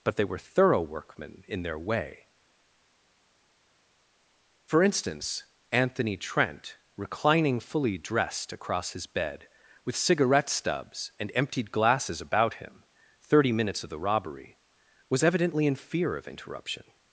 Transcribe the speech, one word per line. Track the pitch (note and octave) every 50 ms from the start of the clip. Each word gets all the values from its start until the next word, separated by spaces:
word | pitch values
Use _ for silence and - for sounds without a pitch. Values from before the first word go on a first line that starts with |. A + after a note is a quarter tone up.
| _
But | A#2 G#2
they | - G#2
were | F#2+ F#2+
thorough | F2 - - _ - G3 F#3 C3+ F#2+
workmen | E2+ D2 D#2 D#2 - - - - D2+ C#2 D2+ - F#2
in | - A2 F#2 F2
their | E2+ D#2
way. | D#2 E2 G2 A2+ G#2+ D#2 - - - _ _ _ _ _ _ _ _ _ _ _ _ _ _ _ _ _ _ _ _ _ _ _ _ _ _ _ _ _ _ _ _ _ _ _ _ _ _ _ _ _ _ _ _ _ _ _ _ _
For | - - D#3+ F#3
instance: | G3+ F#3+ - - G2+ D#2+ D2 C#2+ - - - - _ _ _ _ _
Anthony | - B2 C3 B2 - - A#2 A2 G2
Trent, | F2+ - - - D3+ B2+ F2 C#2+ - - - - _ _ _ _
reclining | - G2+ - - - - D3+ D#3 E3 D#3+ C#3+ B2+ A#2
fully | - - - D#3 C#3+ A#2 F#2+ E2+
dressed | - - A2 A#2 F#2 - - - - -
across | - - - - G2 F2+ F2+ -
his | - F#2 -
bed | - _ G2 E2+ D2+ C#2+ C#2+ - _ _ _ _ _ - _ _
with | B2 -
cigarette | - - - F3+ D3 C#3 B2 C3+ C#3+ D3+ -
stubs | - - - F2 D2+ C#2 B1+ - - - - - _ _
and | G#2 G2+ -
emptied | B2 C#3+ C#3 - C3+ A2+ G2+
glasses | - G#2+ A2 A2+ C3 C3 - - F2 D#2
about | E2 - - G#2 A#2 A2 -
him | - - - - - _ _ _ _ _ _ _ _
thirty | _ _ D3 D3+ C#3 C3
minutes | A2+ A2 A2+ G2+ F2 -
of | - D#2
the | D#2 D2+
robbery, | F2 G2 G#2+ A2 F#2 D#2+ C#2+ C2+ C#2 - _ _ _ _ _ _ _ _ _ _ _ _
was | C3+ C3
evidently | D3+ E3 F3 E3+ E3+ F3 D3 D3+ D3+
in | D3 C#3
fear | - - - - E3 F3+ C3+ E2
of | C#2+ -
interruption. | - C2+ - - - D2 - _ - - - - _ _ _ _ _